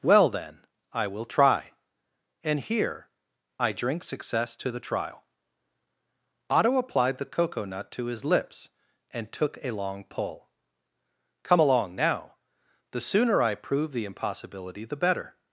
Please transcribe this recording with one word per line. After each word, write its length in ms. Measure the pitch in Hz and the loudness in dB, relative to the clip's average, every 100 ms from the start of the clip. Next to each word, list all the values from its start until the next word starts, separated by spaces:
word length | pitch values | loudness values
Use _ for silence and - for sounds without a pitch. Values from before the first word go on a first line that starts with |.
"Well, 260 | 143 208 151 | 8 8 6
then, 360 | 101 80 - _ _ _ | 2 -8 -16 _ _ _
I 160 | 120 104 | -4 -4
will 180 | 101 | -4
try, 480 | 117 - 139 95 - _ _ _ _ _ _ _ | -2 6 6 6 -2 _ _ _ _ _ _ _
and 160 | 156 151 | -4 -4
here, 500 | - 226 110 78 - _ _ _ _ - | -2 0 0 -4 -14 _ _ _ _ -2
I 120 | 117 | -2
drink 320 | 110 120 165 | 0 -2 -2
success 520 | - 120 - 113 120 - | -6 -8 -4 -2 -4 -6
to 140 | 131 | -6
the 80 | 120 | -6
trial." 460 | - 101 82 - _ _ _ _ _ _ _ _ _ _ _ _ _ | -4 -4 -4 -10 _ _ _ _ _ _ _ _ _ _ _ _ _
Otto 280 | 143 214 269 | 4 4 2
applied 400 | - 139 127 123 | 0 0 0 0
the 80 | |
cocoa 400 | 131 - 170 - | -4 0 0 -2
nut 260 | 101 95 101 | -6 -6 -8
to 140 | - | -6
his 200 | 120 117 | -6 -4
lips, 440 | 135 170 - - - _ _ _ _ | 0 0 0 -16 -18 _ _ _ _
and 200 | 120 107 | -8 -8
took 260 | - 147 - | -2 -2 -2
a 80 | 135 | -6
long 320 | 107 98 98 | -4 -4 -6
pull. 440 | - - 98 80 _ _ _ _ _ _ _ _ _ _ | -8 -6 -6 -8 _ _ _ _ _ _ _ _ _ _
"Come 180 | - 175 | 2 4
along, 360 | 147 127 95 | 6 4 0
now, 420 | 92 160 110 78 _ _ _ _ _ _ | -2 0 -2 -8 _ _ _ _ _ _
the 100 | 120 | -8
sooner 400 | - 202 240 190 | 0 2 2 2
I 140 | 117 | 2
prove 380 | 104 - 139 156 | -2 -2 -2 0
the 120 | 131 | -4
impossibility 800 | 101 95 107 95 - 98 92 95 | -4 -4 -4 -4 -10 -10 -10 -10
the 120 | 113 143 | -10 -2
better." 420 | 180 151 85 _ _ | 0 0 -6 _ _